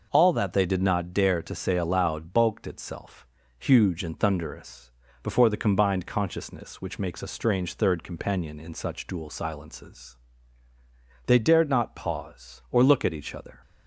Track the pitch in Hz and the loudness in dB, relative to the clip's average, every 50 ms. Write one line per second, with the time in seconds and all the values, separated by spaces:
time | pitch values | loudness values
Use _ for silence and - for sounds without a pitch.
0 | _ _ - 151 175 185 151 120 101 90 - 98 95 85 92 90 95 95 90 87 | _ _ 4 4 4 6 4 2 -2 0 2 2 2 2 2 2 2 2 2 2
1 | 87 87 90 101 98 95 90 85 - - - - - 95 90 90 85 85 90 92 | -2 -2 0 2 2 2 2 0 -4 -6 -10 -6 -2 -2 0 0 0 0 0 0
2 | 90 85 78 78 80 85 - 117 117 113 107 - - - - - - - - - | 0 0 -2 -4 -8 -2 0 2 2 2 0 -4 -12 -12 -12 -12 -12 -12 -12 -12
3 | - - - - - _ _ _ _ _ _ _ - - 135 120 107 95 82 - | -12 -18 -20 -20 -20 _ _ _ _ _ _ _ 2 6 6 6 6 4 2 -2
4 | 92 82 80 - - 104 98 90 82 73 73 - - - - - - _ _ _ | -6 -6 -2 0 0 0 2 0 -2 -6 -8 -10 -14 -20 -20 -20 -20 _ _ _
5 | _ _ _ _ - 107 - - 123 113 107 - - 110 98 95 104 101 98 92 | _ _ _ _ -10 -2 2 4 4 4 4 2 2 2 4 4 2 2 2 -2
6 | 87 - - 104 101 - - - - - - - - - - - - 90 - - | -4 -2 -2 -2 -2 -2 -4 -8 -10 -10 -14 -14 -14 -16 -12 -10 -8 -8 -6 -4
7 | 98 90 - - - - - - - 117 101 95 90 85 - - 110 98 90 85 | -4 -6 -4 -6 -10 -10 -10 -4 -2 0 0 0 -2 -6 -2 0 2 2 2 0
8 | - - 90 - - 98 98 92 85 76 76 76 80 85 82 - - 87 71 - | -4 -10 -10 -6 -2 -2 -2 -2 -4 -6 -8 -10 -12 -12 -10 -6 -6 -6 -6 -8
9 | - - 92 85 78 76 - - 85 80 80 73 76 78 - - - - 104 - | -10 -8 -8 -8 -8 -8 -8 -6 -6 -6 -6 -8 -12 -16 -16 -18 -18 -20 -20 -20
10 | - - - _ _ _ _ _ _ _ _ _ _ _ _ _ _ _ _ _ | -20 -20 -20 _ _ _ _ _ _ _ _ _ _ _ _ _ _ _ _ _
11 | _ _ _ _ _ - 123 123 110 160 160 160 165 143 139 123 117 - - - | _ _ _ _ _ 2 4 4 6 4 4 4 4 2 2 0 0 -2 -8 -8
12 | - 87 80 76 76 - - - - - - - _ _ - 120 127 135 143 131 | -4 -4 -4 -4 -6 -12 -18 -20 -20 -20 -20 -20 _ _ 2 4 6 6 4 4
13 | - 92 80 78 71 - - - - - - - - _ _ _ _ | 2 -4 -4 -4 -8 -10 -12 -12 -14 -16 -20 -20 -20 _ _ _ _